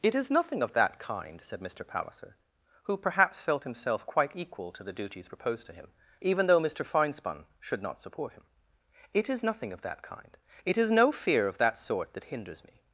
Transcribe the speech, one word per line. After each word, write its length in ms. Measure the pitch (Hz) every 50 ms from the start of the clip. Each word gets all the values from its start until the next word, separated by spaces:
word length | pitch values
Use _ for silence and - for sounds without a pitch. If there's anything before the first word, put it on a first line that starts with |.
| -
"It 120 | 214 226
is 160 | 269 262 -
nothing 320 | 269 330 339 - 285 160 123
of 100 | - -
that 240 | 120 107 - -
kind," 420 | - - - 110 95 80 78 82 82 -
said 180 | - 110 90
Mister 220 | 92 90 - - -
Palliser, 520 | - - 90 - - - - - - - _ _ _ _ _ _ _ _ _ _
who 120 | - 202
perhaps 420 | 196 - 190 - 190 190 180 - -
felt 260 | - - 151 135 -
himself 380 | 131 117 - - 127 113 104 -
quite 320 | - - 160 143 139 -
equal 360 | 180 175 - - - 92 87
to 120 | - - 98
the 100 | 98 92
duties 340 | 107 104 98 - 95 87
proposed 400 | - - _ - 123 117 110 -
to 80 | - 82
him, 180 | - 69 - _ _ _ _ _ _
even 260 | - 185 190 185 190
though 140 | 180 180 165
Mister 240 | 160 151 - - 143
Finespun 640 | - - 156 151 151 143 - - 85 76 73 78 _ _ _
should 220 | - - 131 101
not 180 | 98 90 - -
support 320 | - - - - 147 120
him. 140 | - - _ _ _ _ _ _ _ _ _ _ _ - - _ -
"It 160 | 202 214 -
is 140 | 262 226 226
nothing 300 | 220 214 - 131 101 92
of 80 | -
that 200 | - 90 - -
kind; 360 | - - - - - - - _ _ _ - - _
it 140 | - 190
is 120 | 226 226 220
no 220 | 226 220 240 285
fear 380 | 294 - - - 156 117 101 98
of 80 | 90
that 200 | - 120 113 110
sort 360 | - - - 113 92 82 - -
that 180 | 113 - -
hinders 320 | 147 120 101 90 82 - -
me." 180 | - _ _ _ _